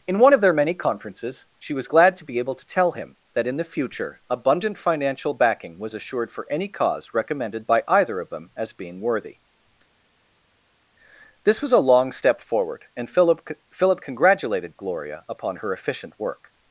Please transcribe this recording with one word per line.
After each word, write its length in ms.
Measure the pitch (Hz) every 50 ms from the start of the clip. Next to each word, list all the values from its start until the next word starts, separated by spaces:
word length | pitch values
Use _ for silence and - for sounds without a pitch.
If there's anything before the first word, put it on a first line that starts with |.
| _
In 100 | - 185
one 160 | 202 240 277
of 80 | 285 226
their 140 | 202 185 160
many 200 | 151 147 156 180
conferences 720 | 180 - 139 107 101 - 107 95 - - 120 139 - - _ _ _
she 140 | - - 151
was 140 | 135 123
glad 300 | - 147 160 170 190 180
to 80 | 185 156
be 140 | 143 120
able 160 | 120 123 135 131
to 120 | - -
tell 260 | - - 190 180 175
him 240 | 147 117 87 65 65 _ _ _ _
that 140 | 123 110
in 100 | 123 131
the 60 | 147 170
future 580 | - - 139 135 113 - - 107 71 71 _ _ _
abundant 480 | 123 120 113 131 147 180 196 214 208
financial 560 | - - 175 165 151 139 139 135 - - 151 139
backing 460 | 120 127 113 107 - - 90 82 87
was 140 | 104 110 107
assured 360 | 104 - - 131 120 117 104
for 160 | - - - -
any 180 | 143 160 196
cause 460 | 202 - - 135 98 76 76 - - -
recommended 520 | 113 110 - 151 143 120 107 101 113 110
by 160 | - 113 117 -
either 320 | - 170 202 185 127 104 92
of 100 | 85 _
them 220 | 82 78 85 - _
as 160 | - - -
being 300 | - - 95 85 90 95
worthy. 380 | 104 120 113 107 87 73 - _ _ _ _ _ _ _ _ _ - _ _ _ _ _ _ _ _ _ _ _ _ _ _ _ _ _ _ _ _ _ _ _ _ _ - - - _ _ _ _
This 180 | 202 220 -
was 120 | 294 254 247
a 120 | 208 139
long 260 | 131 123 127 131 131
step 300 | - - - 131 117 -
forward, 440 | - - 117 110 92 82 71 - - _ _
and 140 | - - -
Philip 400 | - 180 180 170 165 160 _ - 151 _ _ _
Philip 320 | - - 185 190 185 156
congratulated 760 | - - 127 113 151 185 196 165 - 117 104 92 87 85 78
Gloria 460 | _ 101 95 87 80 73 73 73 82 _ -
upon 280 | - - - 101 92
her 160 | - - 101
efficient 460 | 95 - - - 123 - - 85 _ _
work. 340 | 107 95 - _ _ _ _ _ _ _